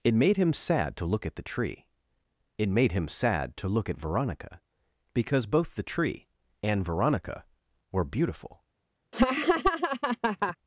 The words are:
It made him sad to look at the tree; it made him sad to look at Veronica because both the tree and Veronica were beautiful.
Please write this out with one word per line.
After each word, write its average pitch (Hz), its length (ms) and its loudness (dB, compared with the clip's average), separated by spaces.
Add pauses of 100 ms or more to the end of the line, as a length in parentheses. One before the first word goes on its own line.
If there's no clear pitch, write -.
It 117 120 4
made 156 200 6
him 180 160 4
sad 107 440 0
to 87 100 -2
look 92 220 0
at - 80 -6
the - 80 -10
tree; - 420 -6 (720)
it 107 120 0
made 104 240 4
him 85 160 0
sad 78 480 0
to - 100 -6
look 104 220 0
at 67 100 -4
Veronica 82 640 -4 (520)
because 127 320 0
both 156 300 0
the 101 80 -6
tree - 440 -4 (360)
and 104 220 0
Veronica 98 600 -2 (460)
were 92 140 0
beautiful. 110 580 -4 (2000)